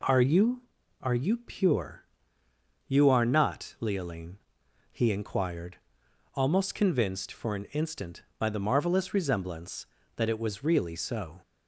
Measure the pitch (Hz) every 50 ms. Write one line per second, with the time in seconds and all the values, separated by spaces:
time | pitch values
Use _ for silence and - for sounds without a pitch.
0 | - - 131 127 127 135 151 185 214 240 254 247 _ _ _ _ _ _ _ _
1 | - 127 123 120 131 175 233 233 - - - - 190 180 139 92 82 - - -
2 | _ _ _ _ _ _ _ _ _ _ _ _ _ _ _ _ _ _ 135 139
3 | 147 139 131 123 117 117 135 156 143 92 85 - - - - _ 117 107 101 95
4 | 90 87 82 82 82 85 95 - _ _ _ _ _ _ _ _ _ _ _ -
5 | 127 113 101 101 101 - - 110 95 90 87 85 85 87 87 _ _ _ _ _
6 | _ _ _ _ _ _ _ 139 131 135 165 190 190 - - - 208 190 151 127
7 | 107 95 95 95 - - - - - 110 104 98 101 - - 151 160 156 - -
8 | 98 85 85 - - _ _ _ 110 110 104 104 98 104 120 143 151 175 180 190
9 | 185 - - 202 170 139 120 98 87 90 85 82 85 - - - - _ _ _
10 | _ _ _ - 117 110 113 107 113 110 98 - 131 156 170 143 92 85 85 -
11 | - - 120 110 90 78 80 90 _ _ _ _ _